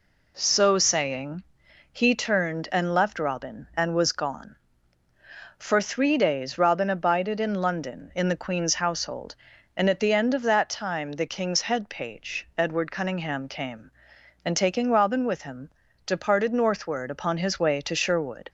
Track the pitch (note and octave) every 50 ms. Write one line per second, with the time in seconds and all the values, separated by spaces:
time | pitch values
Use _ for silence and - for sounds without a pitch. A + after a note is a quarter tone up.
0 | _ _ _ _ _ _ _ - - - - - G3+ G3+ G3 F#3+ F#3 - - D#3+
1 | C#3+ C#3 C3 B2+ C3+ C#3+ D#3 F3+ - _ _ _ _ _ - - - _ _ -
2 | A#3+ A#3+ B3 A#3+ - - G#3+ F#3+ F3 E3 D#3+ E3 D#3+ - - F3+ F3 F3 F3 F3
3 | G3 G#3 - - D#3 C#3+ C3 B2+ C3+ C3 A#2 G#2+ C#3+ - - E3 E3+ E3+ E3 E3+
4 | E3+ D#3+ - - D#3 C#3 C3 - - - - _ _ _ _ _ _ _ _ _
5 | _ _ _ _ _ - - - - - - _ - - A3 G#3 G3 - - B3
6 | C4+ C#4+ D4+ C#4 G#3 D#3+ C#3+ C3+ C3 C3 - - F3 E3+ E3+ F3 G3 G3 F#3+ F3
7 | F3 F3 F3 F3 F#3 G#3 G#3+ G#3 A3 G#3+ G#3 F#3 F3+ F3+ F3+ E3+ D3 C3 - -
8 | - - - F#3 F3+ F3+ F3 - - - F#3 F3 E3+ D#3+ - - F3 F3 E3+ -
9 | - - B2+ B2 - - - _ - - - - _ _ _ - F#3 G3 F#3 F#3
10 | G#3+ G#3 G#3+ G#3 A3 B3 C4 C4+ A#3 A#3 G#3+ G#3+ - _ - - A3 F#3+ F3 D#3+
11 | D3 D3 D3 C#3+ E3 - - - F#3 F3+ F3+ E3+ - - A#3 A#3+ G#3 - - -
12 | C3 A#2 G#2+ - - - - - - - _ - C3+ E3 D#3+ E3 E3 D#3 - G3
13 | F#3 F#3 F#3+ F3+ D#3+ D#3 C#3+ C3+ C3+ - - - C#3 B2+ A#2+ A2 A#2 - _ _
14 | - - - - - - _ _ _ F3 E3+ - G3 F#3 - A#3+ A#3+ B3 A#3 G#3+
15 | G3+ G3+ A#3+ C4 B3 A#3+ F#3 - - D3 B2+ B2 C3+ - _ _ _ _ _ _
16 | _ - F#3+ F3 - - G3+ G3+ G#3+ A#3 A#3 A#3+ A#3 A3 G#3 - - - D3+ C3
17 | B2+ B2+ C#3+ - - E3+ E3+ E3 F3+ G3 F#3+ - F3 D#3 C#3+ C#3+ C#3+ - E3+ -
18 | - - F3 E3+ D3+ C3 A2+ A2 - -